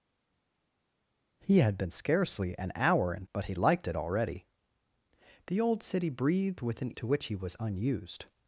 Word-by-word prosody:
He 195 -1 +5
had 105 - +4
been 95 -3 -4
scarcely 100 - +1
an 90 -1 -6
hour 90 -1 +3
in 95 0 -10
But 100 -2 -4
he 95 - -6
liked 90 - +2
it - - -4
already. - - -3 1.0
The 185 +5 -1
old 230 -1 +1
city 185 -5 +4
breathed 165 +7 -1
with 115 -1 -4
an 125 -3 -6
to 110 - -9
which 145 +3 0
he 110 - -5
was 90 -2 -1
unused. 110 -2 -4
115 Hz, 165 wpm, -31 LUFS, -, 1.0 s, He